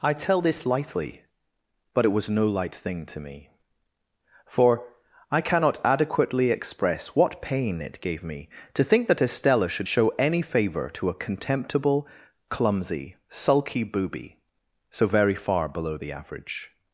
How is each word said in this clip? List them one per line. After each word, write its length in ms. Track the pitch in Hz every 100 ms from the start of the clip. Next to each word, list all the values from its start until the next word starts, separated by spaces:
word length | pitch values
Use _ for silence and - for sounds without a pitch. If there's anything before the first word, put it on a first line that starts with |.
I 100 | 147
tell 280 | 147 - 190
this 240 | 175 156
lightly, 560 | 127 127 143 87 73 - _ _ _ _ _ _ _
but 140 | -
it 80 | 113
was 160 | 104 104
no 180 | 107 107
light 280 | 98 90
thing 300 | - 95 87 76
to 120 | -
me. 300 | 73 71 73 _ _ _ _ _ _ _ _ _ _
For, 380 | - 123 117 - _ _ _ _
I 120 | 151
cannot 400 | 165 175 151 -
adequately 680 | 117 135 151 - 131 127 127
express 640 | 113 - - 92 82 -
what 260 | 139 180 -
pain 400 | - 135 120 85
it 180 | 80 -
gave 240 | 90 80
me 240 | 85 73 78 - -
to 80 | -
think 240 | 135 226 233
that 140 | -
Estella 460 | 127 - 143 123 90
should 220 | - 98
show 220 | - 110 -
any 220 | 143 170
favour 480 | - 123 101 78 62
to 180 | - 92
a 60 |
contemptible, 920 | 90 - 98 - 139 123 139 143 143 143 - - _ _
clumsy, 680 | - 113 98 90 78 69 - _
sulky 560 | - - 139 143 127
booby, 560 | 107 101 92 73 - _ _ _ _ _ _
so 160 | - 107
very 280 | 107 101
far 340 | 95 - 92 76
below 280 | 85 80 76
the 140 | 73
average. 640 | 69 - 71 - - - _ _